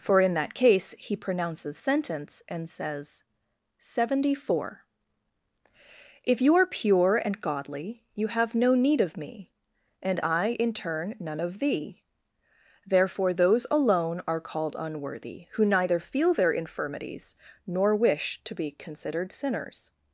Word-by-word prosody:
For 195 -1 +5
in 190 -1 +4
that 155 -2 -2
case 220 -7 +5
He 205 - -5
pronounces 170 -6 -1
sentence 270 - -1
and 165 -1 -7
says: 150 -2 -5 0.5
seventy 275 +4 0
four - - -3 1.4
If 250 0 +2
you 295 +6 +7
are 370 +1 +7
pure 200 - +3
and 210 -3 -2
godly, 150 +8 -6
you 215 - -1
have 230 +1 0
no 250 +2 +5
need 270 +4 +4
of 165 - +1
Me, 175 +6 -12 0.5
and 190 -1 -1
I, 195 +9 +1
in 230 0 0
turn, 180 -2 -5
none 155 -2 -6
of 175 +3 -5
thee. 285 0 -2 0.8
Therefore 185 0 +2
those 190 +7 +4
alone 180 - +2
are 165 0 -1
called 155 -1 -5
unworthy 155 +2 -8
who 215 - +3
neither 180 -3 +3
feel 315 - +1
their - - +3
infirmities 475 - -6 0.3
nor 195 +4 +2
wish 210 -9 +1
to - - -7
be 155 -4 -4
considered 165 +4 -5
sinners. 275 -4 -3
190 Hz, 140 wpm, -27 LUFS, 165-235 Hz, 1.4 s, you